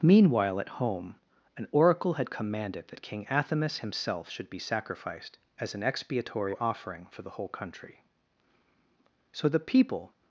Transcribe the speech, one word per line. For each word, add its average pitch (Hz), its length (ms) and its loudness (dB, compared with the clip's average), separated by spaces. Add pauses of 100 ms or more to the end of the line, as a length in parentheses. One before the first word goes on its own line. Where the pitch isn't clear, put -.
Meanwhile 131 580 8
at - 100 -6
home 92 460 -4 (420)
an 117 140 -10
oracle 170 420 4
had - 180 -2
commanded 104 560 -6
that - 160 -16
King 104 260 -10
Athamas 151 500 0
himself 98 500 -6
should - 200 -10
be 95 80 -10
sacrificed - 800 -6 (220)
as 110 160 -6
an 101 80 -6
expiatory 110 760 -2
offering 98 520 -4
for - 100 -14
the 98 100 -12
whole 98 180 -8
country. - 540 -12 (1300)
So - 160 -2
the 156 120 4
people 107 520 2 (200)